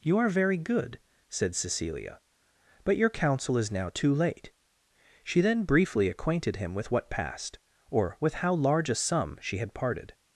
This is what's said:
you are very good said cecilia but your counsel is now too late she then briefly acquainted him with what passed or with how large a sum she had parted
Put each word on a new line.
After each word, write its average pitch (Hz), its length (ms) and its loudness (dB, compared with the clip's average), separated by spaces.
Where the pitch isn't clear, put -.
you 170 140 2
are 233 120 2
very 190 280 2
good 220 420 -4
said 90 260 -2
cecilia 73 640 -6
but 196 140 2
your 220 140 4
counsel 135 440 0
is 110 160 2
now 92 220 -4
too 143 220 2
late 160 360 -2
she - 180 2
then 226 220 2
briefly 110 460 4
acquainted 160 460 -2
him 90 180 -6
with 98 160 -6
what - 220 0
passed - 480 -6
or 101 280 0
with 156 140 0
how 180 220 0
large 156 340 2
a 151 60 2
sum 104 460 -2
she - 180 -6
had - 160 -6
parted - 400 -6